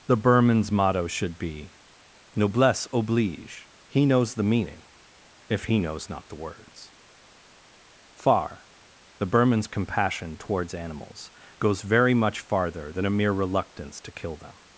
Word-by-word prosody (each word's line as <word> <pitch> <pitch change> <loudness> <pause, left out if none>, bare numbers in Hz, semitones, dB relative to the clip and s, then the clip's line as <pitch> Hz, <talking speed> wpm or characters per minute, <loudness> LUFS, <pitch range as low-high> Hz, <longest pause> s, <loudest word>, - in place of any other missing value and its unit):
The 125 -3 +4
Burman's 120 -2 +5
motto 95 -3 +2
should 85 0 -4
be 80 -4 -10 0.6
Noblesse 115 +5 +3
oblige; 115 - -2 0.2
he 140 +1 +2
knows 125 -3 +3
the 110 -3 -3
meaning, 110 -1 -1 0.6
if - - -3
he 110 -1 +2
knows 80 -4 -5
not - - -12
the - - -13
words. - - -15 1.2
Far - - 0 0.5
the 100 - -2
Burman's 120 +1 +3
compassion 85 -4 -3
towards 90 -4 -4
animals 85 -4 -12 0.3
goes 105 -1 0
very 120 +5 +4
much 110 -2 +1
farther 85 -6 -3
than 95 +5 -5
a 100 - +1
mere 105 0 +2
reluctance 95 -1 -4
to - - -15
kill - - -9
them. - - -20
105 Hz, 140 wpm, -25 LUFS, 90-115 Hz, 1.2 s, Burman's